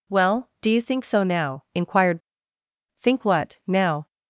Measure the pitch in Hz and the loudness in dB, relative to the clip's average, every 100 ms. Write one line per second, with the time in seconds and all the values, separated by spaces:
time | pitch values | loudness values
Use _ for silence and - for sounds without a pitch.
0 | _ 196 185 226 - _ 220 226 - 262 | _ 0 2 0 -6 _ 0 0 0 -4
1 | - 208 185 175 147 135 _ 180 175 196 | 0 0 0 -2 -4 -8 _ -6 -2 2
2 | 185 170 _ _ _ _ _ _ _ _ | 2 0 _ _ _ _ _ _ _ _
3 | 240 262 214 170 - - - 190 185 151 | 0 0 0 0 -2 -12 -2 0 0 -4
4 | 151 _ | -10 _